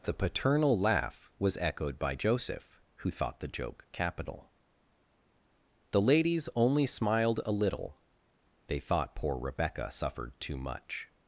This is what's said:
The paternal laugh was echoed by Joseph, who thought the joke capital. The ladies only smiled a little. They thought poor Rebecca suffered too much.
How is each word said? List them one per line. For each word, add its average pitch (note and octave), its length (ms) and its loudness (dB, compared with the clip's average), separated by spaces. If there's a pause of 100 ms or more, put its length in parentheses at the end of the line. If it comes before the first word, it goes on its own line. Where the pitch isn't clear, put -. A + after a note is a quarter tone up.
The - 100 -2
paternal C3+ 640 2
laugh G2 580 0
was G2 200 2
echoed D2+ 420 -2
by C#2 160 0
Joseph, - 680 -2 (160)
who F#2 140 -2
thought - 300 -4
the C#2+ 80 -6
joke - 420 -8
capital. - 600 -6 (1400)
The G2+ 100 4
ladies D#3+ 540 2
only C3 320 4
smiled A2+ 580 2
a A2 60 -2
little. G#2 500 -2 (680)
They D2 100 -2
thought D2+ 360 -2
poor C#2+ 220 -2
Rebecca B1+ 540 -4
suffered A#1+ 480 -4
too - 160 -4
much. - 540 -8 (180)